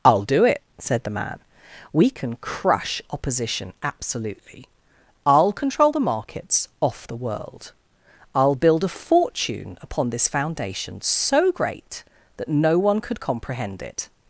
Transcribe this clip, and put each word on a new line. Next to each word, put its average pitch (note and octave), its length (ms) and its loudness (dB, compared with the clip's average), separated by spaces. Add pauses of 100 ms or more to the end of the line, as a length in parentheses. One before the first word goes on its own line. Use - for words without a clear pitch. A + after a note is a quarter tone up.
"I'll G#2+ 200 6
do C#3 220 2
it," - 180 2 (160)
said A#2+ 260 -2
the G#2+ 60 -4
man. G#2 300 -8 (520)
"We G#3+ 180 4
can A#2 260 -6
crush - 760 -2
opposition A#2+ 720 -6
absolutely. - 840 -8 (600)
I'll D#3 260 6
control C#4+ 400 2
the D4+ 100 -2
markets - 680 -4 (120)
off - 300 -2
the A#2 80 -10
world. - 560 -8 (640)
I'll C3+ 220 4
build D#3+ 280 4
a F#3 60 -2
fortune G2+ 920 0
upon B2+ 280 -2
this - 180 -2
foundation C#3 760 -4
so F4 500 2
great - 520 -6 (320)
that - 140 -8
no D#3 280 4
one G3+ 220 2
could A3 200 -8
comprehend A#2 600 -6
it." - 280 -10 (200)